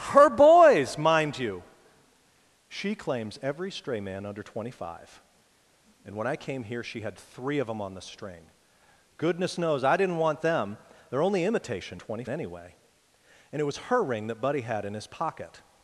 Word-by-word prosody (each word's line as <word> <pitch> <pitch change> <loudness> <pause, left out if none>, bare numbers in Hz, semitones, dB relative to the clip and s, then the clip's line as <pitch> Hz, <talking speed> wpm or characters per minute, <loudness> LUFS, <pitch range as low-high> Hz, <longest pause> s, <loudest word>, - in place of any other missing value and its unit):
Her 285 +2 +8
boys, 300 - +9
mind 155 -3 +3
you! 100 -8 -6 1.1
She 200 +2 -5
claims 115 - -7
every 170 +8 -6
stray 110 - -7
man 95 0 -10
under 105 0 -11
twenty 115 +3 -10
five, 85 -9 -15 0.8
and 100 0 -16
when 110 - -4
I 155 - -3
came 135 -6 -9
here 120 -1 -8
she 115 +1 -10
had 100 -3 -10
three 140 +7 -6
of 130 - -2
them 110 -2 -8
on 95 -1 -9
the 90 - -15
string. 85 -4 -16 0.7
Goodness 175 +2 -2
knows, 155 -6 -1
I 165 +6 +4
didn't 180 -3 0
want 155 -1 0
them! 135 -11 -1 0.3
They're 130 +4 -1
only 190 -2 +1
imitation 215 +1 -4
twenty, - - -10
anyway. 85 +1 -10 0.8
And 145 - -5
it - - 0
was 145 - -7
her 250 0 +3
ring 110 +1 -5
that 115 -1 -8
Buddy 140 +2 -1
had 110 -4 -6
in 100 +1 -9
his 105 0 -11
pocket." - - -8
130 Hz, 180 wpm, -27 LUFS, 105-165 Hz, 1.1 s, boys